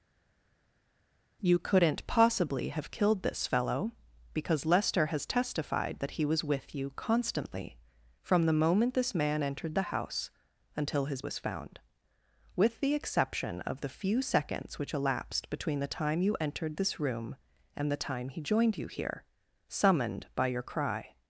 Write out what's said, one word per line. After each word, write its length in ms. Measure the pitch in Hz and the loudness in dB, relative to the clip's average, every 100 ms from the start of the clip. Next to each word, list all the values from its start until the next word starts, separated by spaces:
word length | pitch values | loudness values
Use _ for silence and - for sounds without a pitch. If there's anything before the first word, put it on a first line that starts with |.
| _ _ _ _ _ _ _ _ _ _ _ _ _ _ | _ _ _ _ _ _ _ _ _ _ _ _ _ _
You 160 | 180 175 | 4 4
couldn't 480 | - 190 165 - - | 6 4 6 2 0
possibly 640 | - 226 - 160 135 139 | 4 4 4 0 0 -2
have 220 | 151 - | -4 -6
killed 320 | - 208 208 | 0 2 2
this 240 | - - - | 0 -2 -2
fellow 460 | 123 123 127 220 - - - - | 0 2 0 -2 -6 -20 -20 -6
because 320 | 156 - 156 160 | -6 0 0 4
Lester 400 | 180 - - 151 | 2 4 0 0
has 180 | 151 | 0
testified 760 | - 240 254 - 147 - - 165 | -2 -2 0 -4 -2 -2 -2 -4
that 120 | 139 | -6
he 140 | - 151 | -2 0
was 180 | 156 | 0
with 300 | 143 139 - | 0 -2 -2
you 180 | 139 139 - | -6 -6 -6
constantly 840 | - 233 240 - - 98 - - - _ - _ | 0 0 0 -4 -4 -8 -8 -14 -20 _ -20 _
from 220 | - 180 | 2 4
the 80 | 165 | 6
moment 400 | 156 160 190 240 | 4 4 4 2
this 220 | 254 247 | 0 0
man 280 | 170 147 151 | 0 0 0
entered 320 | 143 139 160 | -2 -2 -4
the 160 | 165 190 | -2 -2
house 400 | 113 - - - _ _ _ _ - | -4 -4 -8 -8 _ _ _ _ -4
until 300 | 147 147 139 | -2 0 -2
his 160 | 135 | -4
was 160 | 113 - | -6 -4
found, 420 | 117 95 69 - _ _ _ _ _ _ - - | -4 -6 -10 -16 _ _ _ _ _ _ -10 2
with 240 | 220 - | 2 2
the 120 | 277 | -2
exception 680 | 294 - - 135 - 113 87 | 0 0 -2 -2 -2 -4 -4
of 180 | - 131 | -4 -4
the 100 | 135 | -6
few 320 | - 185 233 | -4 -2 -2
seconds 600 | 262 160 - - - - | 2 0 0 -8 -8 -8
which 160 | 143 139 | -4 -2
elapsed 520 | 139 123 - - - | 0 -2 -4 -8 -6
between 260 | - - 143 | -4 -2 -2
the 100 | 143 | -2
time 360 | - 151 160 | -2 -2 2
you 120 | 190 - | 0 0
entered 360 | 151 - 160 151 | -2 -2 -4 0
this 240 | - - | -2 0
room 360 | 143 117 117 131 _ _ _ - | -2 -2 -6 -10 _ _ _ -4
and 160 | 147 | -2
the 60 | 143 | -2
time 320 | - 123 127 | -2 -4 -4
he 120 | 160 | -8
joined 340 | 143 214 233 196 | 0 4 4 2
you 120 | - | -4
here, 380 | - - - _ _ _ _ _ | -4 -4 -6 _ _ _ _ _
summoned 580 | - 196 170 117 98 - | 4 6 6 2 -4 -6
by 140 | - 131 | -2 0
your 160 | 123 | 0
cry. 520 | - - 139 107 - _ | -4 -2 -2 -2 -6 _